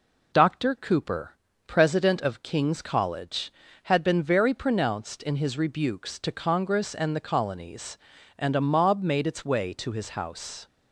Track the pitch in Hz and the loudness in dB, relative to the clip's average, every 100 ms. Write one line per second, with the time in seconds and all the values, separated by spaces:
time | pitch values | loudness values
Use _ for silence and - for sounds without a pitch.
0 | _ _ _ 156 175 - 254 269 - 165 | _ _ _ 4 4 4 -2 -2 0 0
1 | - 87 - _ _ _ - - 160 180 | 2 -6 -6 _ _ _ -2 4 6 6
2 | 185 185 139 113 - 160 143 160 - 127 | 2 2 -2 -4 -4 0 0 -2 0 0
3 | 95 85 90 - - _ - - - 180 | 0 -4 -8 -10 -10 _ -20 -20 0 2
4 | 160 175 151 180 233 269 269 214 131 107 | 4 0 2 2 2 0 -2 0 0 -2
5 | - - 147 143 147 127 160 151 143 101 | -8 -8 -4 -2 -2 -2 -4 -2 -4 -4
6 | - - - - 170 175 190 202 202 - | -10 -8 -8 -4 -2 0 0 -2 -2 -4
7 | 156 156 - 147 104 90 85 82 - - | -4 -4 -2 -2 -2 -6 -12 -14 -14 -16
8 | - - - - 143 139 139 156 180 202 | -20 -20 -20 -4 0 2 2 4 4 2
9 | 180 143 151 - 139 123 92 - - 107 | 0 0 -2 -4 -2 -2 -2 -6 -6 -6
10 | 104 - 82 85 - - - _ _ | -6 -8 -8 -10 -14 -16 -18 _ _